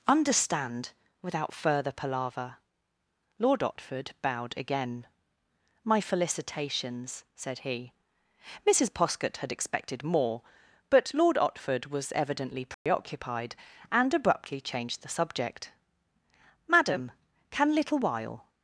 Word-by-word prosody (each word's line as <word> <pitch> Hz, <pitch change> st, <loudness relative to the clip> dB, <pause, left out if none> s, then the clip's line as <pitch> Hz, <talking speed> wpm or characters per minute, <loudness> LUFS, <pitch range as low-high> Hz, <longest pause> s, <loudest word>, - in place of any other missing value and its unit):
Understand 170 Hz, -, +3 dB, 0.3 s
without 165 Hz, -4 st, -4 dB
further 145 Hz, -3 st, +1 dB
palaver." 130 Hz, -3 st, -5 dB, 0.8 s
Lord 260 Hz, +5 st, +3 dB
Otford 130 Hz, 0 st, -5 dB
bowed 120 Hz, -3 st, -2 dB
again. 130 Hz, -3 st, -3 dB, 0.8 s
"My 220 Hz, -1 st, +4 dB
felicitations," 145 Hz, -9 st, -2 dB
said 130 Hz, -1 st, -7 dB
he. 125 Hz, -2 st, -6 dB, 0.7 s
Missus 365 Hz, -, +6 dB
Poskett 170 Hz, -3 st, 0 dB
had -, -, -6 dB
expected -, -, -4 dB
more; 130 Hz, -8 st, +1 dB, 0.5 s
but 265 Hz, 0 st, +6 dB
Lord 330 Hz, +1 st, +5 dB
Otford 135 Hz, -, 0 dB
was 140 Hz, -1 st, -3 dB
evidently 135 Hz, -3 st, -2 dB
preoccupied, 120 Hz, -2 st, -3 dB, 0.4 s
and 245 Hz, +4 st, +5 dB
abruptly 150 Hz, -, +2 dB
changed 125 Hz, -3 st, -5 dB
the -, -, -6 dB
subject. 170 Hz, 0 st, -3 dB, 1.0 s
"Madam, 315 Hz, -, +5 dB, 0.4 s
can 290 Hz, +2 st, +4 dB
little 300 Hz, -1 st, +2 dB
while?" 115 Hz, -, -3 dB
140 Hz, 105 wpm, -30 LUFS, -, 1.0 s, Missus